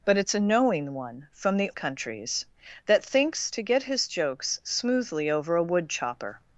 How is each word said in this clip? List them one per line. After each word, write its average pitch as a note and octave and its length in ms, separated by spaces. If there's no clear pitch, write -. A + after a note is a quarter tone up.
But G3+ 140
it's G3 160
a G#3 60
knowing G3+ 560
one, C3 360
from G3 260
the G3 180
countries, B2 720
that G#3 180
thinks C#4+ 460
to A#3 100
get A#3+ 220
his G#3+ 240
jokes - 560
smoothly A#3+ 640
over D3+ 260
a E3+ 80
wood E3+ 260
chopper." A#2+ 520